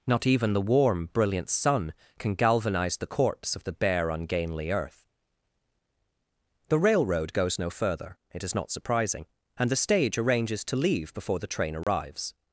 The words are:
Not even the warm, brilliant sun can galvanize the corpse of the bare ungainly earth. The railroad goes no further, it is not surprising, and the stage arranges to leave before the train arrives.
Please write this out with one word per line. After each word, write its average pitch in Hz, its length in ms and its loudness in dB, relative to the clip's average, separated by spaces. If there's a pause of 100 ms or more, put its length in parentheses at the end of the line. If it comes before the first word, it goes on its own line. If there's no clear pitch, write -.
Not 120 180 2
even 117 280 4
the 101 80 4
warm, 107 520 2
brilliant 98 360 2
sun 113 440 0 (240)
can 101 180 -2
galvanize 107 640 2
the - 100 -8
corpse - 480 -2
of - 80 -14
the 92 80 -4
bare 87 380 0
ungainly 82 640 -2
earth. 92 340 -4 (1600)
The 156 100 4
railroad 120 540 2
goes 92 260 0
no 87 100 -2
further, - 480 -4 (160)
it 85 100 -8
is 92 120 -6
not 98 160 -2
surprising, 113 540 -4 (320)
and 123 140 0
the 131 60 0
stage 165 400 0
arranges 117 480 0
to - 120 -4
leave 135 380 0
before 98 240 -4
the 85 80 -6
train 78 280 -4
arrives. 80 600 -4 (180)